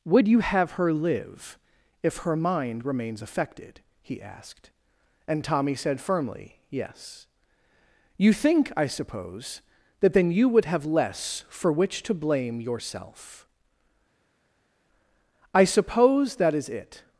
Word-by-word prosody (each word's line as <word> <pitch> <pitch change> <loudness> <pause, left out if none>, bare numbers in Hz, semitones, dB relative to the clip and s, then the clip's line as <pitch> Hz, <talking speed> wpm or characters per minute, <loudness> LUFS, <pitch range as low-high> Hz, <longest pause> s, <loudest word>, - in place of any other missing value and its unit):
"Would 205 +7 +5
you 235 +2 +7
have 185 -6 +1
her 175 -2 0
live 160 +1 -4 0.4
if 165 - -1
her 165 -3 -2
mind 150 -9 -3
remains 115 -6 -5
affected?" 110 - -8 0.2
he - - -11
asked; - - -18 0.6
and 155 -1 -2
Tommy 140 -1 -1
said 140 0 -3
firmly, 150 - -4
"Yes." - - -10 0.9
"You 210 +3 +7
think, 295 - +3
I - - +1
suppose, - - -9 0.4
that 195 - +4
then 180 -4 +4
you 225 +9 +4
would 230 -4 +5
have 170 -4 -3
less 160 +1 -2
for 175 -4 -1
which 190 +4 0
to 225 - -2
blame 135 - -3
yourself!" 120 -1 -10 2.1
"I 190 +1 +8
suppose 240 +7 +3
that 160 -4 +3
is 145 -3 -3
it. - - -12
165 Hz, 130 wpm, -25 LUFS, 140-195 Hz, 2.1 s, I